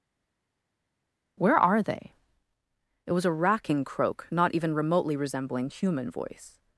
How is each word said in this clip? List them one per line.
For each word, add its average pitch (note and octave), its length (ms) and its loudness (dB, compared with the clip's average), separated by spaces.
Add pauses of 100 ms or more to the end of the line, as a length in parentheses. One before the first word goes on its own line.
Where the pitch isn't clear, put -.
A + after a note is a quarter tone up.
(1400)
'Where A#3 180 4
are G3+ 260 4
they?' - 320 -6 (920)
It F3 60 -2
was F3+ 120 0
a F3+ 60 2
racking D#3+ 540 0
croak - 440 -2
not E3+ 260 2
even D#3+ 200 0
remotely D#3 400 0
resembling C3+ 560 -4
human D3 400 -4
voice. - 480 -12 (180)